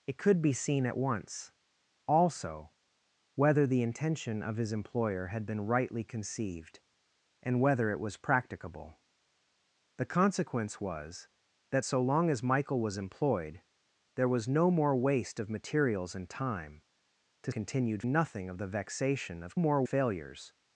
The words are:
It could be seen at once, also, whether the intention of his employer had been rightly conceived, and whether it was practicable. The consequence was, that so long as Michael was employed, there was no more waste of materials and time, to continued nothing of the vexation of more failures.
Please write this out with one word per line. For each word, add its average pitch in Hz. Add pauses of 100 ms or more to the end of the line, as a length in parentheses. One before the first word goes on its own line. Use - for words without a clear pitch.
It 135
could 196
be 151
seen 139
at 120
once, 123 (560)
also, 92 (640)
whether 143
the 123
intention 117
of 107
his 113
employer 104
had 107
been 104
rightly 117
conceived, 101 (640)
and 123
whether 123
it 90
was 104
practicable. 85 (1040)
The 127
consequence 175
was, 85 (420)
that 135
so 131
long 151
as 123
Michael 131
was 104
employed, 95 (540)
there 127
was 123
no 165
more 147
waste 123
of 104
materials 107
and 92
time, 85 (600)
to -
continued 110
nothing 123
of 90
the 98
vexation 101
of 90
more 147
failures. 101 (240)